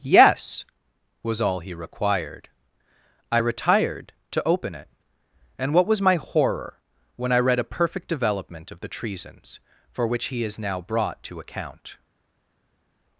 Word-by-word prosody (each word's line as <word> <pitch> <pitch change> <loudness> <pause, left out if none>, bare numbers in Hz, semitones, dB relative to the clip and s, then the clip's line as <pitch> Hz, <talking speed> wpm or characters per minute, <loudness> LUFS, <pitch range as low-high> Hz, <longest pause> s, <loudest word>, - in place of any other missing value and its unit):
Yes! - - +7 0.6
was 115 0 -1
all 95 -4 +1
he 90 +1 -10
required. 100 +4 -3 0.8
I 120 - +4
retired 120 -1 +1 0.2
to - - 0
open - - 0
it; - - -13 0.7
and 135 +3 -2
what 180 +1 +6
was 215 -1 +2
my 190 -1 +5
horror, 160 - -1 0.4
when 125 0 -2
I 125 0 +5
read 125 -1 +3
a 120 - -6
perfect 170 +1 -1
development 100 - -3
of - - -15
the - - -8
treasons 100 -6 -4 0.3
for 120 -2 -1
which 120 +1 -1
he 125 -3 -4
is 110 -1 -3
now 100 -4 -3
brought 110 +5 -3
to - - -9
account! - - -10
115 Hz, 145 wpm, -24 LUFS, 100-130 Hz, 0.8 s, Yes